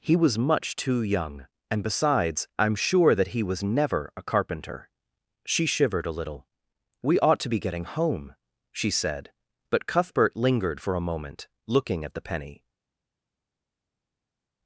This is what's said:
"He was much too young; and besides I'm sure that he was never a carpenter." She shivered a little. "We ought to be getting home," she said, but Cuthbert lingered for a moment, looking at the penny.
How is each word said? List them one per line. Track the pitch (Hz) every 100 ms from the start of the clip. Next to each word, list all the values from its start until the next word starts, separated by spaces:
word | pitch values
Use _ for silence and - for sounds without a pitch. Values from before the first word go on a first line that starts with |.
"He | -
was | 170 165 107
much | 135 160 -
too | - 135 123
young; | 107 98 78 71 67 _ _
and | 107
besides | 107 - 151 127 85 78 - -
I'm | 107
sure | 107 - 185 165
that | 98 95
he | 120
was | 98 92
never | 98 123 147 82 71 -
a |
carpenter." | - 107 95 82 - 62 - _ _ _ _ _
She | - - 160
shivered | - 131 90 82
a | 80
little. | 76 71 _ _ _ _ _ _
"We | 131 170
ought | 147 156
to | 123
be | 110
getting | 95 85
home," | 82 - 165 90 67 - _ _ _
she | - 110
said, | - 87 71 - _ _ _ _
but | -
Cuthbert | - 170 180 - 113
lingered | - 127 127 92 73
for | -
a | 90 87
moment, | 82 73 65 - _
looking | - 127 - 87
at | 76
the | -
penny. | - 82 71 71 _ _ _ _ _ _ _ _ _ _ _ _ _ _ _ _ _ _ _ _